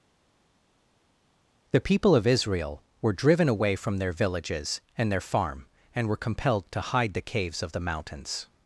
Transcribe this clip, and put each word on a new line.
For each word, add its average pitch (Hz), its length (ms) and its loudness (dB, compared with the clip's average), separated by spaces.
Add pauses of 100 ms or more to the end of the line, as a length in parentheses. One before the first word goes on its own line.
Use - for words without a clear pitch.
(1700)
The 135 120 4
people 196 340 6
of 101 100 4
Israel 95 560 0 (200)
were 110 100 2
driven 156 380 4
away 104 260 2
from 101 220 -4
their 92 160 -2
villages 87 680 -4 (160)
and 110 160 0
their 95 80 0
farm, 76 460 -4 (280)
and 117 140 -2
were 107 80 0
compelled 110 560 -2
to 104 80 -4
hide 117 320 -2
the 95 80 -4
caves 90 420 -6
of 87 120 -10
the 101 80 -4
mountains. 76 680 -8 (180)